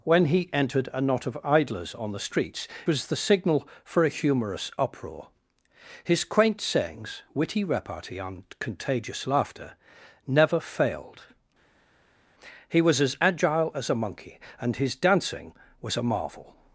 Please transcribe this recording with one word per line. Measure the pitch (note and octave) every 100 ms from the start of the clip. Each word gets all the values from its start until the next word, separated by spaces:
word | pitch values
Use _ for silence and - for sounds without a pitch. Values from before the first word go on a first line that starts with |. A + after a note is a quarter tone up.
When | - E3+
he | D#3+ F3+ E3+
entered | C#3+ C3+ C3+ B2+
a | C3
knot | C3+ B2+ C3+
of | A2+
idlers | D3 D#3 C3 G2 E2+
on | - G#2+
the | G2+
streets, | - E3+ F#2 - - - -
was | C#3+ -
the | D3
signal | - G3+ F3+ D3+ - -
for | - F3
a | D#3+
humorous | - D3 C3+ G#2+ F2+ - -
uproar. | C3 - D#2+ D2+ - _ _ _ _ _ - -
His | - E3+
quaint | - - A3 G#3
sayings, | - D3 E2+ G#2+ G#2+ - -
witty | C3+ E3 G#3+
repartee, | F#3+ B2 - E2+ - F#2
and | F#2+ F#2 - -
contagious | - G2+ - B2+ - - -
laughter, | C#3 - - D2+ - _ - - _ -
never | C#3 D#3 E3
failed. | - - C3 D#2 - - - _ _ _ _ _ _ _ _ _ _ _ - - _
He | E3
was | E3 C3+
as | C#3 -
agile | F3 F3 E3+ D#3 D#3+
as | D3 B2
a | A#2+
monkey, | A2 F2+ - - - -
and | A#2+ A#2
his | C3 -
dancing | F3+ F#3+ - C#2+ D#2 - - _
was | A2 A#2+
a |
marvel. | A#2+ G#2 D2+ - - _ _